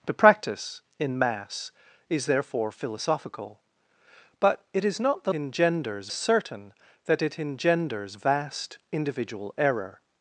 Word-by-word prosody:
The - - -1
practice, 225 - +6 0.2
in 130 -4 -2
mass, 105 -4 -1 0.4
is 150 -6 0
therefore 115 -5 0
philosophical; 115 +10 -4 0.8
but 200 0 +4
it 195 - 0
is 210 -2 0
not 270 +2 +1
the 190 - +2
engenders 140 - 0
certain 115 - 0 0.3
that 160 0 +3
it 155 +1 -2
engenders 145 - 0
vast 140 +7 -2
individual 120 - -4
error. 120 -10 0
145 Hz, 120 wpm, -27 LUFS, 110-170 Hz, 0.8 s, practice